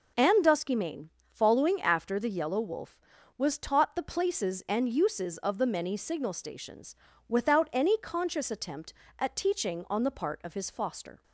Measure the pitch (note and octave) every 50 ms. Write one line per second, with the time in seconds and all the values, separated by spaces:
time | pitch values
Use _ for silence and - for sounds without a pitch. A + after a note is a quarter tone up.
0 | _ _ _ - B3 E4+ G#4+ G#4+ D4+ D#4+ D4+ C#4+ - - B3+ A3+ F#3+ D#3+ - D#3
1 | D#3 D#3+ _ _ _ _ _ - A3 G#3+ A3+ C4 C#4+ E4 G4 F4 - F3 E3+ E3
2 | - - G3 G3+ G#3 A#3 G3 F3 D3+ D#3 F#3 G#3+ A3+ F3+ E3 - - - _ _
3 | _ _ _ _ - _ _ - C4 D4 - - - - C#4 C#4 D#4 - _ F4
4 | - - - E4 F4+ F4+ E4+ - G#3+ F#3 F#3+ F#3 - - G3+ A#3 B3+ B3 A3+ C#4
5 | F4+ A4 - - F#3 F3 D#3+ D#3+ - G3+ G3+ G3 B3+ B3+ G#3 E3+ E3+ F3+ G3+ G3+
6 | - - E4 D#4+ C4+ G3+ F3 - - D3+ C#3 C#3 - - - - - - - _
7 | _ _ _ _ _ _ A3 A#3+ - D4+ D4 D#4 D#4+ D4+ - B3+ C#4+ F#4 A4 A4
8 | - - - E4+ F4+ E4+ - D#4+ C4 - A3 - - - C#3+ D3 D#3+ - - _
9 | - - _ - - - _ - - G4 G4 - - G3 E3+ E3+ F3 - G3 G#3+
10 | A#3+ C4+ C4+ - F#3 D3 C#3+ _ - E3+ - G3 F#3+ - - - G#3+ E3 - -
11 | - - - - _ _